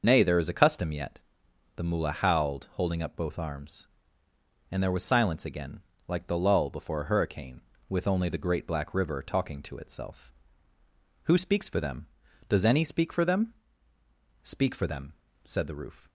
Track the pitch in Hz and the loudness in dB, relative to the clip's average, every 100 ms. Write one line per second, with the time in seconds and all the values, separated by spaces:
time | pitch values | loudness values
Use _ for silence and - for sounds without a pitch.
0 | 107 131 90 87 80 - 156 - 80 73 | 6 6 6 4 2 4 4 4 -2 -4
1 | 67 - _ _ _ _ _ - 85 85 | -6 -10 _ _ _ _ _ -6 -2 0
2 | 78 73 95 82 73 69 - - 90 85 | -2 0 2 2 2 -2 -10 -4 -2 0
3 | 80 - 80 - 80 71 73 - - _ | -4 -4 -6 -4 -8 -8 -12 -16 -20 _
4 | _ _ _ _ _ _ _ 95 95 92 | _ _ _ _ _ _ _ -2 0 2
5 | - 123 107 80 73 69 69 - _ _ | 2 4 2 0 -6 -8 -10 -12 _ _
6 | - 90 - 85 95 95 76 80 - 78 | -6 -6 -2 0 4 4 2 -4 -6 -6
7 | 76 104 82 - 67 64 _ _ _ 95 | 0 0 0 -6 -14 -16 _ _ _ -2
8 | 98 92 90 82 90 87 - 82 76 95 | 0 0 0 0 0 -2 0 -4 -2 -2
9 | 82 69 - 95 - 71 - - - - | -2 -4 -2 -4 -4 -10 -10 -12 -12 -10
10 | 57 - - _ _ _ _ _ _ _ | -12 -14 -20 _ _ _ _ _ _ _
11 | _ _ - 175 - 202 - 87 73 65 | _ _ 2 2 4 -2 0 -2 -2 -6
12 | - _ _ _ - 98 107 139 160 - | -12 _ _ _ 0 4 4 4 2 -2
13 | 160 - 170 190 226 - _ _ _ _ | -2 0 2 2 -2 -6 _ _ _ _
14 | _ _ _ _ - - 135 - 85 73 | _ _ _ _ -12 -2 -2 0 -4 -4
15 | 69 - _ _ - - 78 73 65 - | -10 -18 _ _ -6 -4 -4 -6 -10 -14
16 | _ | _